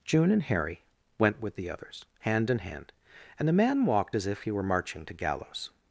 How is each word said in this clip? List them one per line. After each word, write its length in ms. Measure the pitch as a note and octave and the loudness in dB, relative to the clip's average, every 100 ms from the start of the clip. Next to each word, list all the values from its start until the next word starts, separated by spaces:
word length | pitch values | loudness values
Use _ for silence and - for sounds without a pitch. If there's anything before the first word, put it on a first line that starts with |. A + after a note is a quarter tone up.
June 260 | - D#3 E3+ | 2 2 4
and 120 | G#3+ | 2
Harry 380 | D#3 F#2+ D#2 E2 _ _ _ - | 2 0 0 -6 _ _ _ 2
went 240 | G#2+ - | 2 2
with 160 | G#2 | -8
the 140 | - F2 | -8 -10
others, 360 | D#2 - - - _ | -10 -14 -20 -20 _
hand 300 | A2+ A2 A2+ | -2 0 0
in 80 | A#2+ | -2
hand, 340 | F#2 D2 C#2+ _ _ - - - | -4 -12 -16 _ _ -20 -20 -2
and 80 | D3+ | 2
the 60 | |
man 320 | F3 A#3+ C#4 | 4 2 2
walked 320 | A3 G#2 F#2 | 2 2 2
as 120 | A2+ F#2+ | -2 -2
if 160 | G#2 | -4
he 80 | A2+ | -4
were 120 | G#2 | -4
marching 420 | F#2+ F#2 - - | 0 0 0 -12
to 80 | - | -14
gallows. 580 | E2+ E2+ C#2 - - - _ _ | -4 -4 -4 -8 -14 -16 _ _